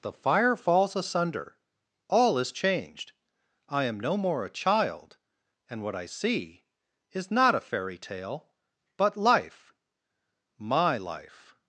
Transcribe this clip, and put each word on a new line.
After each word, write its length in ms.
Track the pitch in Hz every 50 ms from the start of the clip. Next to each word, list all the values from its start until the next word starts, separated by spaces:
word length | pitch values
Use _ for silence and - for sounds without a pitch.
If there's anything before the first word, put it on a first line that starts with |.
The 100 | - 107
fire 440 | - _ - 135 151 190 233 247 240
falls 400 | - - 175 170 185 196 190 -
asunder, 640 | 202 175 - - 175 175 175 139 95 71 - _ _ _ _ _ _ _ _ _ _ _ -
all 280 | 185 226 247 233 160
is 140 | 127 127 -
changed, 640 | - - - 190 190 143 92 73 76 - - - _ _ _ _ _ _ _ _ _ _ _
I 160 | _ 143 143 139
am 160 | 120 110 101
no 180 | 104 139 185
more 260 | 208 196 185 165 127 101
a 60 | 90
child, 680 | - - - 185 208 220 196 110 80 - 76 _ - _ _ _ _ _ _ _ _ _ _ _
and 140 | 123 110 104
what 120 | 104 98
I 100 | 92 87
see 580 | 87 - - - 226 247 160 90 82 87 _ _ _ _ _ _ _ _ _ _ _
Is 180 | _ 185 180 -
not 260 | 208 247 262 254 190
a 40 | 120
fairy 380 | - - - 101 95 95 90
tale, 560 | 87 - - 101 92 92 98 127 156 _ _ _ _ _ _ _ _ _ _ _
but 220 | - 190 208 202
life, 560 | 214 202 233 240 175 90 80 - - _ _ _ _ _ _ _ _ _ _ _ _ _ _ _ _ _ _ _
my 400 | _ 107 107 131 156 175 170 139
life. 580 | 107 92 87 80 76 73 - - - - - _ _ _